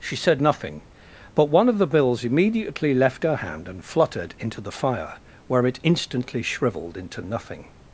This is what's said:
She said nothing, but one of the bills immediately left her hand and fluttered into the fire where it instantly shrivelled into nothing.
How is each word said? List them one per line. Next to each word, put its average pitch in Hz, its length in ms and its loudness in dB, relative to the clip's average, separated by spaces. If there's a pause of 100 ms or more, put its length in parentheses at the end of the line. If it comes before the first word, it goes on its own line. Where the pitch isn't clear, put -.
She - 140 -8
said 135 260 2
nothing, 80 420 0 (520)
but 147 160 4
one 190 180 6
of 226 100 2
the 196 80 4
bills 131 380 2
immediately 156 680 0
left 127 280 2
her 160 140 0
hand 85 320 -10
and 92 160 -14
fluttered 101 560 -2
into 113 220 -6
the 98 100 -10
fire 107 460 -4 (280)
where 123 200 2
it 127 180 0
instantly 135 580 -2
shrivelled 87 540 -4
into 92 260 -12
nothing. 87 480 -10 (240)